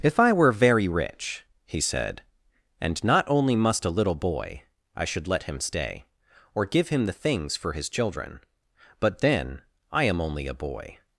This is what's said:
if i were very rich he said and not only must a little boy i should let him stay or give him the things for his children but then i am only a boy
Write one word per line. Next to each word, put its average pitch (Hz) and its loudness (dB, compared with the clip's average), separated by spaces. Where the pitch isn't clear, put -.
if 156 2
i 233 6
were 165 6
very 113 4
rich - -4
he 82 -4
said 60 -4
and 82 -2
not 143 4
only 139 2
must 110 2
a 90 0
little 95 0
boy 76 -4
i - -2
should 80 -6
let 92 0
him 71 -8
stay 58 -6
or 104 2
give 165 0
him 135 0
the 98 -2
things 87 -4
for 82 -6
his 73 -8
children - -4
but 104 0
then 71 0
i 151 0
am 90 2
only 73 -4
a 67 -6
boy 67 -10